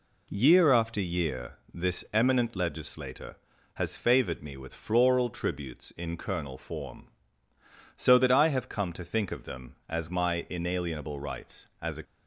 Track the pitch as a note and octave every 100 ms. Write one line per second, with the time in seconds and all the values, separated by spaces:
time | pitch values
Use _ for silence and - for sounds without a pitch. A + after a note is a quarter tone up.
0 | _ _ _ G2 C3 F3+ D#3+ A#2+ A2 G#2
1 | F2+ F2 D#2+ B1+ A#1+ - - E2+ F2+ -
2 | - A2 B2 B2+ A#2 F#2 F2 D#2 D2 -
3 | C#2 B1+ B1 - _ _ _ - F2+ -
4 | A#2 B2+ G2+ E2 D2 C2+ C2 - - A2+
5 | B2+ B2+ B2 - G2+ D2 C2+ B1 - -
6 | F2 E2 - F2+ C#2 C2 - E2 C2+ A1+
7 | - _ _ _ _ _ _ - - -
8 | - B2+ B2 B2+ D#3+ C3+ - - F2+ E2+
9 | E2+ A2+ G2+ D2+ C#2 C2 B1+ - - E2
10 | D#2 F2+ F2 E2+ - F2+ F2 F2+ F2 D#2
11 | C#2+ C#2+ C#2+ B1 - - - _ D#2+ D2+
12 | D2+ _